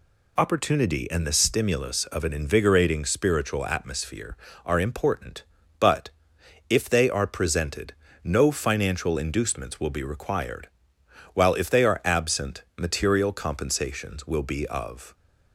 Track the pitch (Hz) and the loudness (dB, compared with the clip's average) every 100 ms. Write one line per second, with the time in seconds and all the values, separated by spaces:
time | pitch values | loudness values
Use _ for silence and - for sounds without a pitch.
0 | _ _ _ - 165 156 - 147 110 73 | _ _ _ -2 0 0 0 2 2 0
1 | 55 87 78 78 - 110 107 71 65 - | -2 -2 0 2 2 2 0 -2 -2 -6
2 | - 78 80 73 73 107 101 92 87 78 | -4 -4 -4 -4 2 4 6 6 6 2
3 | 71 - 98 80 - 73 65 78 64 60 | -2 -2 0 0 -2 -6 -4 -6 -6 -8
4 | - 52 53 - - - - 87 104 - | -8 -12 -14 -16 -18 -16 -2 0 0 0
5 | 147 - - - _ _ _ _ 107 78 | 0 0 -8 -18 _ _ _ _ 4 4
6 | - _ _ _ - - _ 123 - 120 | -6 _ _ _ -20 -20 _ 0 2 2
7 | 127 101 101 - 90 80 76 - - - | 2 2 -2 0 0 0 -2 -8 -14 -18
8 | - - - 101 147 143 117 107 95 90 | -20 -10 0 4 4 4 0 2 2 0
9 | 90 78 78 - - - 65 - 76 71 | -2 -2 0 0 -2 -4 -8 -6 -4 -4
10 | 65 71 - 95 62 50 - _ _ _ | -6 -8 -4 -4 -4 -10 -16 _ _ _
11 | _ - - - 92 - 92 123 120 98 | _ -20 -6 4 4 4 2 4 4 2
12 | 90 85 80 - 69 - _ - 87 - | 0 0 0 -4 -6 -10 _ -8 -4 0
13 | 101 98 98 98 80 71 71 - 67 67 | 2 4 2 -2 -6 -4 -4 -4 -4 -6
14 | - 69 - 78 67 69 - 67 57 60 | -12 -14 -4 -4 -2 -4 -4 -6 -8 -14
15 | - _ _ _ _ | -20 _ _ _ _